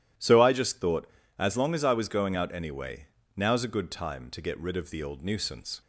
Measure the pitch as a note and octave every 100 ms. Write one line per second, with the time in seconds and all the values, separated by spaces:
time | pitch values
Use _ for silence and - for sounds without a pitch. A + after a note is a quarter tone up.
0 | _ _ - A#2 B2 C3 A#2+ - F2+ D#2+
1 | - _ _ - G2 G#2+ D3 E3 C#3+ A#2
2 | G#2 G#2 G2 F#2 F2 F2 E2 C#2 C2 A#1+
3 | - _ _ - G2+ A#2 A#2 G#2 E2+ -
4 | E2 C2+ A#1+ - E2 C#2+ E2+ F2+ D#2+ D#2+
5 | C#2+ C#2+ F2 G#2 - A#1+ - -